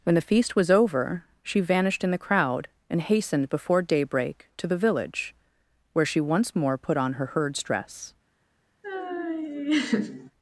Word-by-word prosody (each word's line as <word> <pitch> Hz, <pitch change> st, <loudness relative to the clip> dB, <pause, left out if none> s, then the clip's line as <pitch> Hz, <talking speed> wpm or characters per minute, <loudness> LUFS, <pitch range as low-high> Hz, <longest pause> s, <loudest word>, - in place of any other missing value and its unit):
When 170 Hz, -1 st, +4 dB
the 165 Hz, -2 st, +2 dB
feast 235 Hz, +3 st, +3 dB
was 185 Hz, -3 st, +4 dB
over, 195 Hz, -4 st, +3 dB, 0.2 s
she 205 Hz, -, 0 dB
vanished 185 Hz, 0 st, +2 dB
in 190 Hz, -, +2 dB
the 180 Hz, -, +1 dB
crowd, 175 Hz, -9 st, +1 dB, 0.2 s
and 170 Hz, -, 0 dB
hastened 160 Hz, -8 st, +1 dB
before 180 Hz, +4 st, +1 dB
daybreak 140 Hz, -7 st, -1 dB
to 185 Hz, -, -5 dB
the 180 Hz, 0 st, 0 dB
village, 225 Hz, +5 st, -1 dB, 0.6 s
where 160 Hz, -1 st, +3 dB
she 160 Hz, -, +1 dB
once 165 Hz, +10 st, +1 dB
more 135 Hz, -7 st, +1 dB
put 160 Hz, +4 st, -2 dB
on 130 Hz, -1 st, 0 dB
her 135 Hz, 0 st, -5 dB
herd's 145 Hz, -1 st, -2 dB
dress. -, -, -5 dB
170 Hz, 150 wpm, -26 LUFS, 145-190 Hz, 0.6 s, When